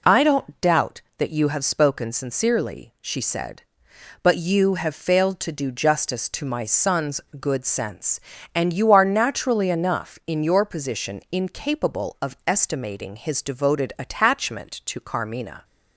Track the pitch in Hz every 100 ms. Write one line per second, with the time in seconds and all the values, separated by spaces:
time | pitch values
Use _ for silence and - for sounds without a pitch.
0 | - 214 294 277 - - 175 160 - -
1 | _ _ 147 151 147 147 135 - 147 -
2 | 113 - 127 - 226 233 120 67 - _
3 | - 131 - 101 60 - _ _ _ -
4 | - - 180 175 165 196 196 180 160 -
5 | - 180 190 185 - 156 139 123 151 151
6 | - 120 - - 139 120 110 - 196 175
7 | 151 143 _ 139 143 135 131 - 110 87
8 | - - - - - 170 175 170 220 202
9 | 190 202 247 269 - 220 185 170 180 127
10 | - - - 156 151 185 208 165 139 110
11 | - 101 _ 185 185 - - 302 165 98
12 | 98 - 139 - - 202 - 143 117 98
13 | 98 104 - 143 - 127 143 151 131 -
14 | 131 - 226 277 - 107 - - - -
15 | - 120 110 120 101 - _ _ _